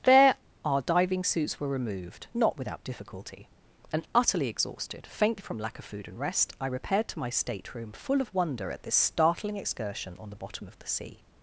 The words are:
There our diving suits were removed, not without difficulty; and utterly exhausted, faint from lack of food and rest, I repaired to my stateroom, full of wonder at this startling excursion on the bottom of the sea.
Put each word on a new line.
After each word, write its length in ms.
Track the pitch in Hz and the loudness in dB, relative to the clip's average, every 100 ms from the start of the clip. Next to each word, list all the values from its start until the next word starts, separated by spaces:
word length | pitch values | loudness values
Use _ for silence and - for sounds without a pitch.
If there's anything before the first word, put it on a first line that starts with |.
There 300 | - 262 277 - _ _ | 10 10 10 6 _ _
our 160 | 151 139 | 0 0
diving 420 | 139 175 185 185 | 4 4 4 2
suits 360 | 180 170 151 - | 0 0 0 -2
were 80 | 143 | -2
removed, 580 | 135 120 98 90 - - | 0 0 -2 -6 -12 -8
not 260 | 233 214 - | 2 2 2
without 280 | 131 165 | -6 -6
difficulty; 640 | - 120 - 95 - - - - - _ - | -8 -10 -10 -12 -12 -14 -18 -20 -20 _ -6
and 160 | 160 - | -6 2
utterly 320 | 233 247 175 131 | 2 2 0 -2
exhausted, 580 | - - - - - | -2 -6 -6 -10 -12
faint 380 | - - 110 226 | -12 0 2 2
from 160 | - 110 | -6 -6
lack 180 | 110 - | -6 -8
of 60 | |
food 240 | - 104 98 | -10 -10 -10
and 100 | 98 | -6
rest, 360 | 147 - - - | -4 0 -2 -2
I 60 | 135 | -4
repaired 420 | 127 - 196 226 | -4 0 0 0
to 100 | - | -4
my 100 | 123 | -4
stateroom, 640 | - - 104 - 120 110 | -2 -4 -6 -8 -10 -10
full 300 | 107 - 277 | -10 0 0
of 120 | 247 | 2
wonder 380 | 185 170 123 92 | 0 0 -2 -4
at 120 | 69 | -6
this 120 | - | -2
startling 640 | - - - 160 170 208 208 | 0 0 4 4 4 -4 -6
excursion 580 | - - 104 - - 87 | -6 -4 -4 -4 -8 -10
on 120 | 101 | -10
the 100 | 101 | -10
bottom 300 | 98 - 98 | -10 -10 -12
of 100 | - | -12
the 80 | - | -6
sea. 320 | - 90 - - - | -6 -6 -12 -20 -20